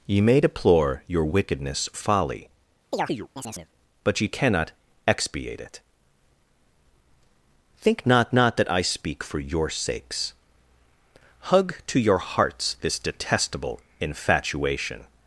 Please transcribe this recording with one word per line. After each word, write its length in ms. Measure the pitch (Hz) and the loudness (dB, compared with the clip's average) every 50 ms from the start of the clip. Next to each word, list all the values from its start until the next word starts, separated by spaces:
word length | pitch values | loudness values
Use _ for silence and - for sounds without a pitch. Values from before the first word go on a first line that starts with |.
| _ | _
Ye 140 | - 101 101 | 0 2 4
may 220 | 101 113 127 143 | 4 6 6 6
deplore 640 | 160 160 - - - 104 87 82 73 69 65 - _ | 4 2 -2 2 6 6 6 6 6 2 -2 -4 _
your 180 | - 87 82 78 | -4 -2 0 0
wickedness 640 | 78 82 98 - - 85 67 67 67 71 - - - | 2 2 0 0 0 -4 -4 -4 -6 -6 -6 -8 -8
folly, 580 | - - - - 104 98 87 67 60 52 - _ _ _ _ _ _ _ _ _ - - 349 - 311 - - _ _ 135 127 113 - - - _ _ _ _ _ _ _ _ | -10 -6 -2 0 2 2 2 -2 -6 -10 -12 _ _ _ _ _ _ _ _ _ -4 -4 -2 -4 -4 -6 -8 _ _ -12 -12 -10 -12 -12 -14 _ _ _ _ _ _ _ _
but 160 | 107 101 - | -2 0 0
ye 60 | 110 | -2
cannot 440 | 98 - - 147 131 101 82 80 - _ _ _ _ _ _ _ | -2 -2 0 0 2 2 0 0 -4 _ _ _ _ _ _ _
expiate 540 | - 107 - - - - 71 64 58 57 - | 0 0 0 -2 -8 -6 -8 -8 -8 -10 -12
it. 220 | - - - - _ _ _ _ _ _ _ _ _ _ _ _ _ _ _ _ _ _ _ _ _ _ _ _ _ _ _ _ _ _ _ _ _ _ _ _ _ _ _ _ | -14 -16 -18 -20 _ _ _ _ _ _ _ _ _ _ _ _ _ _ _ _ _ _ _ _ _ _ _ _ _ _ _ _ _ _ _ _ _ _ _ _ _ _ _ _
"Think 240 | - 220 226 - - | 0 0 0 2 2
not 260 | 120 123 123 117 - | 4 4 4 4 4
not 260 | - 123 123 117 - | 4 4 4 4 2
that 140 | - 107 - | 0 0 0
I 100 | 85 92 | 0 0
speak 420 | 92 - - - - 87 71 _ - | 0 -2 -4 -4 -6 -8 -8 _ -10
for 160 | - - 78 | -8 -8 -8
your 300 | 69 69 80 82 78 69 | -6 -2 -2 -2 -2 -2
sakes. 640 | - - - - 58 57 - _ - - - - - _ _ _ _ _ _ _ _ _ _ _ _ _ _ _ _ - _ _ _ _ - - | -4 -6 -6 -6 -6 -8 -8 _ -8 -8 -8 -8 -10 _ _ _ _ _ _ _ _ _ _ _ _ _ _ _ _ -20 _ _ _ _ -2 2
Hug 240 | 185 190 196 180 170 - _ | 2 2 2 2 -8 -12 _
to 120 | - - 135 | -2 0 2
your 180 | 113 107 95 | 4 4 2
hearts 580 | 90 - - - - 90 64 - - - - - _ | 2 0 -2 0 0 0 0 0 -6 -6 -6 -6 _
this 180 | - 82 - - | -4 -4 -4 -4
detestable 800 | - 78 - _ - - 113 104 - - - 76 - 65 57 - _ _ _ _ | -6 -8 -8 _ -2 0 0 0 0 -4 -6 -8 -6 -8 -8 -10 _ _ _ _
infatuation. 1040 | - 78 71 - - - 87 78 - - - 69 71 69 71 - - - - 53 53 _ _ _ _ | -6 -6 -6 -4 2 2 2 2 2 -4 -4 -2 -2 -2 -2 -4 -6 -10 -10 -12 -16 _ _ _ _